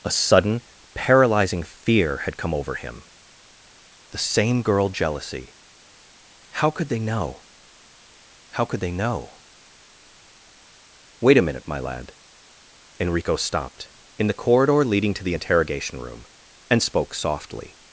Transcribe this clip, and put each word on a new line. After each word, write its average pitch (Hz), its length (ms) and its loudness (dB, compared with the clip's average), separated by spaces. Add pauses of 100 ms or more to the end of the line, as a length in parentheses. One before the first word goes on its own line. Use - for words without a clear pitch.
A - 80 -4
sudden, 104 500 4 (320)
paralyzing 104 680 2
fear 87 640 0
had - 120 -6
come 82 160 -4
over 67 220 -4
him. 60 280 -12 (1080)
"The - 60 -12
same 120 440 0
girl 101 280 2
jealousy!" 73 680 -6 (960)
How 151 200 0
could 147 180 -6
they 117 100 -4
know 107 440 -4 (1080)
how 117 140 -2
could - 160 -8
they 90 100 -4
know? 90 440 -4 (1900)
"Wait 135 160 8
a 120 40 8
minute, 73 260 -4
my 73 120 -6
lad." 64 320 -10 (880)
Enrico 85 360 0
stopped - 540 -6 (280)
in 104 100 0
the 104 60 0
corridor 135 500 4
leading 104 300 2
to 92 100 -8
the 90 100 -2
interrogation 76 720 0
room, 58 240 -12 (440)
and 117 120 4
spoke - 320 -2
softly. - 640 -6 (160)